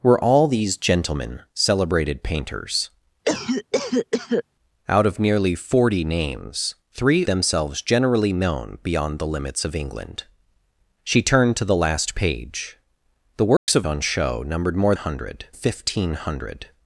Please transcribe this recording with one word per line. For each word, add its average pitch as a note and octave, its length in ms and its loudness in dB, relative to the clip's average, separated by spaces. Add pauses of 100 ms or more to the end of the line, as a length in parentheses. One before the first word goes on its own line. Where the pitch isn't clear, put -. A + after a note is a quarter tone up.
Were B2 160 6
all C#3 280 4
these A2 300 0
gentlemen D2 640 0 (120)
celebrated E2 680 0
painters? - 680 -4 (2000)
Out G2+ 180 4
of F#2+ 140 0
nearly G#2 340 4
forty A2+ 480 2
names, E2 720 -4 (200)
three D3 340 2
themselves E2+ 560 0
generally A#2 500 2
known D2 500 -2
beyond D2+ 360 -2
the D#2 80 -4
limits C#2+ 360 -4
of D#2 120 -4
England. G#1+ 480 -8 (800)
She - 180 2
turned B2 360 4
to A2+ 80 -2
the F#2+ 100 2
last D#2+ 400 0
page. B1+ 640 -4 (580)
The A2 80 2
works A#2+ 300 2
of G#2 120 2
on D2+ 160 -2
show C2 440 -2
numbered E2+ 300 -2
more G2 200 2
hundred - 600 -6
fifteen - 600 -4
hundred. B1+ 540 -8 (180)